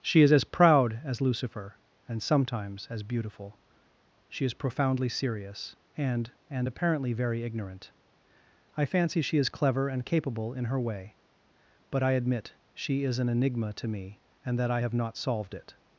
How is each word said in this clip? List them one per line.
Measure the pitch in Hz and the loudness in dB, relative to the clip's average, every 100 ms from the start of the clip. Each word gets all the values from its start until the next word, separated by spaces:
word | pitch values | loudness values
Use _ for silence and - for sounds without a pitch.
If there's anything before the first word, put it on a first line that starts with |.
She | - 160 | 4 8
is | 143 | 8
as | 143 | 8
proud | - - 175 147 120 110 | 4 6 8 8 4 -2
as | 147 120 | -6 0
Lucifer | 131 120 120 110 98 - _ _ - | 0 0 -4 -8 -12 -16 _ _ -8
and | 113 | -8
sometimes | - 147 131 117 101 98 - | 2 2 2 -4 -6 -10 -10
as | 113 | -10
beautiful; | 104 120 107 - 101 - _ _ _ _ _ _ _ | -4 -4 -4 -10 -14 -14 _ _ _ _ _ _ _
she | - | -4
is | 131 | -2
profoundly | - 135 - 135 131 127 | -2 -4 0 0 0 -2
serious | - 131 110 98 101 - - _ | -2 -4 -4 -8 -12 -16 -18 _
and | - 139 120 117 _ _ | -4 -2 -2 -4 _ _
and | 135 | -4
apparently | 123 - 175 156 127 | -4 -2 0 0 -2
very | 113 123 117 | -2 -2 -2
ignorant. | 117 113 95 95 - _ _ _ _ _ _ _ _ - | -4 -6 -8 -12 -18 _ _ _ _ _ _ _ _ -4
I | |
fancy | 147 180 170 170 | 0 2 2 0
she | 139 151 | 0 2
is | 131 | 0
clever | - 143 127 135 | 2 2 2 -2
and | 131 | -2
capable | 123 165 147 113 113 | 0 0 0 -4 -6
in | 127 | -4
her | 120 131 | -2 -2
way, | 117 101 98 _ _ _ _ _ _ _ _ | -2 -4 -10 _ _ _ _ _ _ _ _
but | 139 | 0
I | 131 | 2
admit | 131 123 123 - _ _ | 2 2 -2 -4 _ _
she | - - 139 | -10 -4 0
is | 135 120 | 0 0
an | 120 | 2
enigma | 117 131 120 107 | 2 2 0 -4
to | - 117 | -4 -6
me | 104 95 101 _ _ 123 | -6 -8 -16 _ _ -4
and | 120 | -2
that | 123 | 0
I | 120 | 0
have | 117 | 0
not | 120 117 - | 0 -2 -4
solved | - 113 98 | -4 -4 -4
it. | 92 - - _ | -10 -14 -20 _